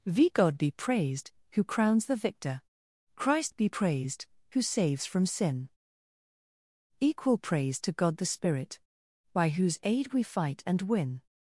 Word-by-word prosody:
V 305 - +5
God 170 - +4
be 145 0 +1
praised 145 - -1 0.2
who 205 - +2
crowns 220 +1 +3
the 270 - +1
victor, 145 - -4 0.5
Christ 300 +2 +1
be 215 -3 +2
praised 140 -10 -2 0.3
who 260 - +2
saves 160 - +1
from 185 -1 +1
sin; 140 - -2 1.3
Equal 270 -4 +3
praise 135 -8 -1
to 190 - -1
God 170 -3 +1
the 185 - -2
Spirit, 160 -6 -2 0.5
By 170 -2 +3
whose 175 +1 +1
aid 260 +6 0
we 255 -3 +2
fight 155 -10 -4
and 180 +1 +1
win. 165 - -1
185 Hz, 145 wpm, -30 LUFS, 145-225 Hz, 1.3 s, V